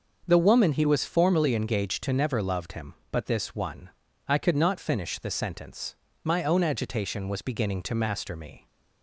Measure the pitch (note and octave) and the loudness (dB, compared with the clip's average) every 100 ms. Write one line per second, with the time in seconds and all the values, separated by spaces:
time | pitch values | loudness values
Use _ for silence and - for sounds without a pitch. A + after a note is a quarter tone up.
0 | _ _ - F3 F3 B3 F3+ C#3 D3 C#3+ | _ _ 4 6 8 6 6 4 2 2
1 | - - F3+ E3+ D3 A2 G#2+ G#2 G2+ - | 2 2 4 4 4 2 2 0 0 -4
2 | - C3 D3 B2 F#2+ F2+ E2+ F2+ C#2+ - | -2 0 0 0 0 -2 -4 -12 -12 -16
3 | _ A#2+ - A2+ - A2 F2 C2+ - _ | _ -4 0 -2 -2 -4 -6 -6 -18 _
4 | _ _ - C#3+ - C#3+ E3+ F#3+ - A#2+ | _ _ -2 0 2 2 0 0 -2 -2
5 | E2+ - G#2 - G2+ D#2+ - - - - | -4 -6 -6 -4 -4 -6 -12 -10 -12 -12
6 | _ _ D#3 F3 D3+ F3+ E3+ B2+ B2 A2+ | _ _ -4 -2 0 2 2 -2 -4 -4
7 | G2+ G#2 G2 G2+ - A2+ G#2 F#2+ - A2+ | -4 -4 -4 -4 -4 -2 -2 -2 -4 -2
8 | A2 G2+ - E2 D2+ C#2+ _ _ _ _ | -2 -4 -6 -10 -10 -16 _ _ _ _